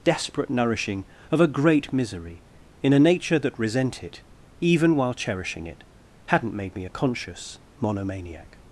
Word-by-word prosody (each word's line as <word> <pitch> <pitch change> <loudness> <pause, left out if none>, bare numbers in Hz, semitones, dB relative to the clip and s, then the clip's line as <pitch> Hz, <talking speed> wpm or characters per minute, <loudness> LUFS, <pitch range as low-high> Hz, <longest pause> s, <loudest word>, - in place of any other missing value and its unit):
Desperate 155 -3 0
nourishing 115 -5 -1 0.3
of 155 - +2
a 170 - +8
great 145 +1 +2
misery, 90 -10 -5 0.4
in 135 - +4
a 140 - +6
nature 170 +2 +5
that 140 -4 -4
resent 120 +2 -1
it, 85 - -15 0.4
even 165 -1 +4
while 130 -3 +1
cherishing 85 -6 -6
it, 85 - -16 0.4
hadn't 110 -3 +1
made 100 -2 -8
me 95 -3 -8
a 90 - -9
conscious 115 -5 -5 0.2
monomaniac. 95 -5 -6
120 Hz, 150 wpm, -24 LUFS, 95-145 Hz, 0.4 s, a